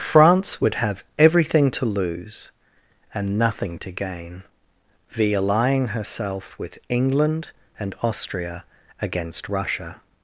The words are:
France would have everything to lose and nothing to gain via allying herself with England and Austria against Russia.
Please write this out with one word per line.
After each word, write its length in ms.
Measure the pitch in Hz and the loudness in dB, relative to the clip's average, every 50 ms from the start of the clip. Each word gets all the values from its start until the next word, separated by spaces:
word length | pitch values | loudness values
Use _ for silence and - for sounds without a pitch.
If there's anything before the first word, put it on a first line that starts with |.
France 580 | - - - 156 156 165 185 185 196 - - - | -8 4 6 6 6 8 6 2 0 -4 -2 0
would 160 | - 110 - | 0 0 0
have 280 | - - 104 98 - - _ _ | 0 -2 -2 -4 -6 -10 _ _
everything 540 | - 151 160 165 175 156 - - 151 143 135 | 4 4 6 6 4 2 4 2 2 4 2
to 140 | - - 131 | 2 0 -2
lose 640 | 113 101 101 92 87 85 90 92 107 - - - - _ _ _ _ _ _ _ _ _ _ _ _ - | -2 -2 -2 -2 -2 -4 -6 -10 -12 -14 -14 -14 -16 _ _ _ _ _ _ _ _ _ _ _ _ -6
and 240 | 104 101 98 101 | -4 -2 0 0
nothing 420 | 107 117 117 - - 107 87 87 - | 2 2 2 0 -2 -6 -6 -6 -8
to 120 | - 95 | -10 -10
gain 520 | 90 - 101 95 90 87 85 85 90 92 - _ _ _ _ _ _ _ _ _ _ _ _ _ | -6 -6 -6 -6 -6 -8 -10 -10 -12 -14 -16 _ _ _ _ _ _ _ _ _ _ _ _ _
via 280 | - 117 110 104 104 98 | 0 0 2 2 2 2
allying 500 | 98 98 101 110 120 131 135 135 131 117 | 2 2 2 2 4 2 2 2 0 -2
herself 680 | 104 117 104 - - - 110 98 95 95 - - - | -2 -4 -4 -4 -4 -4 -4 -4 -4 -6 -8 -12 -10
with 220 | - 92 85 - - _ _ | -10 -10 -10 -10 -16 _ _
England 600 | 123 123 127 135 135 143 151 156 156 160 160 - - _ _ _ _ - | 0 2 2 2 2 2 2 2 0 -2 -6 -10 -18 _ _ _ _ -6
and 160 | 104 98 - - - | -6 -6 -4 -2 -2
Austria 640 | 117 110 - - - - 92 87 87 85 85 - _ _ _ _ _ - - | 0 0 0 -4 -4 -4 -6 -6 -6 -8 -10 -12 _ _ _ _ _ -8 -6
against 480 | 107 92 92 90 85 82 - - - | -6 -2 -2 -2 -4 -4 -6 -8 -6
Russia. 500 | - 101 98 95 - - - 85 82 - - _ _ _ _ | -2 -2 -2 -2 -2 -4 -6 -8 -10 -12 -16 _ _ _ _